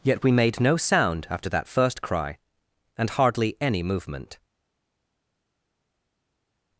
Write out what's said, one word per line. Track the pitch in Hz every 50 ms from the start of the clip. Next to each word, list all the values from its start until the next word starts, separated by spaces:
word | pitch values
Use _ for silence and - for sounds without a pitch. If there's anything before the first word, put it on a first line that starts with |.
| _
Yet | 131 127 104 -
we | 131
made | 123 123 117 117 113 -
no | 123 131 165
sound | 165 - - - 175 131 90 82 82 76 -
after | 87 90 - 92
that | 87 82 -
first | - - 131 127 127 - -
cry, | - - 92 82 76 73 73 _ _ _ _ _ _ _ _ _ _ _ _
and | - 117 -
hardly | - - 135 123 113 120 113 110 - _
any | 147 139 107 90 85
movement. | 90 98 90 - - 73 67 64 - - _ _ _ _ _ _ _ _ _ _ _ _ _ _ _ _ _ _ _ _ _ _ _ _ _ _ _ _ _ _ _ _ _ _ _ _ _ _ _ _ _ _ _ _ _ _ _ _